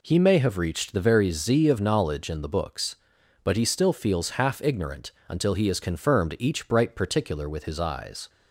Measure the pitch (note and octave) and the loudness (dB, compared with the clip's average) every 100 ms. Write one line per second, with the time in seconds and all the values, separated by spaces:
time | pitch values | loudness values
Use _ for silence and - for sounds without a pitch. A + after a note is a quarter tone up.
0 | - D#3+ F#3 F#3 B2+ F#2+ E2+ - - G2+ | 2 4 6 6 2 0 -2 -2 -4 0
1 | G2 A2+ F#2+ D#2+ - C#3 D#3 A#2+ G#2 G#2+ | 4 6 4 0 2 4 4 4 2 2
2 | E2 D2 - D#2+ D2 G2 - - - - | 2 -2 -4 -6 -2 -4 -4 -8 -10 -10
3 | _ _ _ _ - F#2+ A#2 - - - | _ _ _ _ -2 0 0 2 0 2
4 | G#2+ F2 E2+ - C3 - D3 A#2 D2+ C#2 | 0 0 -2 -2 -2 -2 -4 -2 -6 -8
5 | - _ - F2+ G#2 G2 G#2 F2 - F2 | -14 _ -12 -4 -2 0 0 -2 -4 -2
6 | - B2+ E2+ - B2+ - - A#2 A#2 - | 2 2 0 -2 -4 -4 0 0 0 -2
7 | F#2+ D#3 - D#2 D2 D2+ - D2+ E2 C2+ | -2 -2 -4 -6 -6 -6 -8 -4 -4 -4
8 | G#1+ - - _ _ | -10 -14 -18 _ _